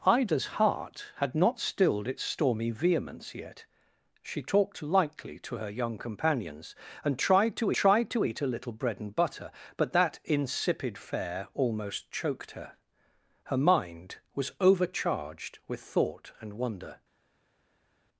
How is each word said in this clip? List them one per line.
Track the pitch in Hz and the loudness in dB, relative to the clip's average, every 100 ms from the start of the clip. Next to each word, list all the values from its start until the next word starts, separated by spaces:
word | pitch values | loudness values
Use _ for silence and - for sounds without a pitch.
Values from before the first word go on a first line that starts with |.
Ida's | - 247 233 143 - - | 4 4 4 0 -2 2
heart | 214 90 80 - - - | 2 2 -8 -12 -18 -4
had | 135 | -2
not | 151 190 - | 4 2 2
stilled | - - 180 104 104 | -8 2 2 4 -2
its | 131 | -6
stormy | - - 143 110 117 | -8 0 2 2 0
vehemence | 110 175 160 76 - - | 0 2 2 -2 -10 -12
yet. | 104 87 - - _ _ _ _ _ | -12 -12 -14 -20 _ _ _ _ _
She | - - | -8 -8
talked | 131 202 202 - | 2 2 2 -4
lightly | 147 190 151 - - - | 0 2 2 -4 -12 -12
to | - 113 | -8 -6
her | 107 | -4
young | 107 120 117 | -2 -4 -4
companions, | 123 107 160 139 85 76 82 - - - | -6 -2 0 0 -2 -8 -14 -18 -18 -4
and | 151 131 | -4 -2
tried | - 190 226 - | 4 4 4 0
to | 220 | 0
tried | 131 196 214 233 | 4 6 6 2
to | 233 | 0
eat | 139 113 | 0 0
a | 139 | -2
little | 117 - | -2 -6
bread | 110 127 104 | -2 -2 -2
and | 104 | -4
butter, | 104 170 - 82 - - - | 0 0 -2 -14 -14 -20 -2
but | 156 | 2
that | 175 175 - | 4 2 0
insipid | - 147 135 - - - 127 101 | 0 0 0 -2 -2 -2 -4 -6
fare | - 120 90 90 98 | -6 -4 -4 -6 -6
almost | - 127 107 101 - _ | -2 0 0 -4 -8 _
choked | - 160 131 - | -6 -4 -4 -10
her. | - - - _ _ _ _ _ _ | -12 -14 -16 _ _ _ _ _ _
Her | - 131 | -4 2
mind | 156 165 90 82 92 - _ | 4 4 0 -12 -14 -16 _
was | - 131 _ | -6 -6 _
overcharged | 190 180 180 - 180 110 76 80 - - - | 6 6 2 0 -2 -2 -4 -10 -14 -16 -8
with | 120 | -8
thought | - 180 107 - - - | -2 0 0 -2 -18 -12
and | 107 | -12
wonder. | 104 123 98 82 76 _ _ _ _ _ _ _ _ _ _ _ | -4 -4 -4 -10 -14 _ _ _ _ _ _ _ _ _ _ _